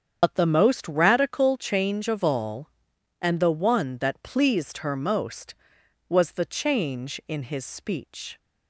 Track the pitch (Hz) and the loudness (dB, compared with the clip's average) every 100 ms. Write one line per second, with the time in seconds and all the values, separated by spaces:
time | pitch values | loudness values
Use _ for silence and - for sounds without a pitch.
0 | _ _ 170 - 170 156 220 - - 147 | _ _ 0 2 2 6 4 2 -6 2
1 | 175 247 277 - 269 269 - 196 196 202 | 4 4 0 2 2 2 -2 0 0 -2
2 | 214 214 165 127 110 110 147 _ _ _ | -4 0 0 0 -2 -6 -12 _ _ _
3 | _ _ 175 170 175 156 196 240 135 123 | _ _ -2 2 2 2 0 0 -2 -2
4 | 135 - - 254 277 208 143 - 151 139 | -4 -4 -6 0 2 2 -4 -6 -6 -4
5 | 151 214 107 - - - _ _ _ _ | -2 -2 -4 -10 -20 -20 _ _ _ _
6 | _ 180 175 - 175 - 294 269 151 127 | _ 2 4 0 -4 -2 0 0 0 -4
7 | 131 - - 151 123 143 - - - 160 | -6 -10 -8 -8 -4 -6 -6 -10 -6 -6
8 | - - - - _ _ | -6 -14 -14 -16 _ _